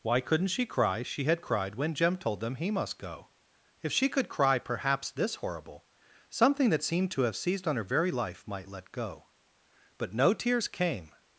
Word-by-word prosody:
Why 120 Hz, +2 st, +2 dB
couldn't 160 Hz, +8 st, +1 dB
she 245 Hz, +7 st, +1 dB
cry, 120 Hz, -, +1 dB
she 140 Hz, +2 st, -4 dB
had 165 Hz, +3 st, +3 dB
cried 95 Hz, -, -2 dB
when 150 Hz, +6 st, -1 dB
Jem 170 Hz, +4 st, +3 dB
told 110 Hz, -, -3 dB
them 115 Hz, +3 st, -3 dB
he 175 Hz, +9 st, -2 dB
must 195 Hz, -, -2 dB
go? -, -, -11 dB, 0.5 s
If -, -, -3 dB
she 270 Hz, -, +4 dB
could 270 Hz, -2 st, 0 dB
cry 135 Hz, -2 st, +4 dB
perhaps 135 Hz, +4 st, -1 dB
this 150 Hz, +11 st, -1 dB
horrible -, -, -8 dB, 0.4 s
something 265 Hz, +2 st, +4 dB
that 155 Hz, -, +2 dB
seemed 180 Hz, +2 st, +1 dB
to 135 Hz, -, 0 dB
have 120 Hz, -3 st, +1 dB
seized 180 Hz, 0 st, -2 dB
on 150 Hz, -, +2 dB
her 115 Hz, -, -1 dB
very 165 Hz, -, +2 dB
life 120 Hz, -8 st, -4 dB
might 100 Hz, -2 st, -8 dB
let 95 Hz, -1 st, -13 dB
go. -, -, -7 dB, 0.7 s
But 95 Hz, -, -5 dB
no 135 Hz, -, +5 dB
tears 240 Hz, -1 st, +1 dB
came! 140 Hz, -, -3 dB
145 Hz, 200 wpm, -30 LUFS, 115-185 Hz, 0.7 s, no